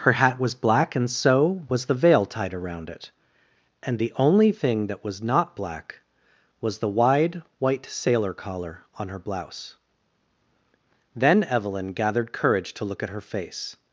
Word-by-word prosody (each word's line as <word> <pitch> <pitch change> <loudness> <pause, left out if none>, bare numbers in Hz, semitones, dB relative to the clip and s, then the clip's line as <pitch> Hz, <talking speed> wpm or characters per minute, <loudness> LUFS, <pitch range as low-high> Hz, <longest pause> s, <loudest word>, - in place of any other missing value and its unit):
Her 125 - +6
hat 130 +1 +3
was 125 -2 -1
black 115 -3 +2
and 125 -2 +1
so 140 +8 +3
was 125 -1 -1
the 140 - +1
veil 140 -3 +6
tied 95 -1 -6
around 85 -2 -9
it, 85 - -14 0.7
and 120 -3 -3
the 115 +1 -1
only 200 +11 +6
thing 125 - 0
that 100 -2 -8
was 100 -2 -7
not 150 +10 +1
black 85 -6 -9 0.6
was 110 -2 -4
the 110 - -2
wide 135 - +3 0.2
white 135 0 -1
sailor 110 -6 0
collar 90 -3 -10
on 105 -3 -7
her 95 0 -10
blouse. 90 -4 -9 1.4
Then 210 +4 +5
Evelyn 100 - -3
gathered 110 +4 -1
courage - - 0
to - - -6
look 100 -1 -7
at - - -4
her 105 +2 -9
face. 100 - -8
115 Hz, 165 wpm, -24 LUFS, 100-130 Hz, 1.4 s, Her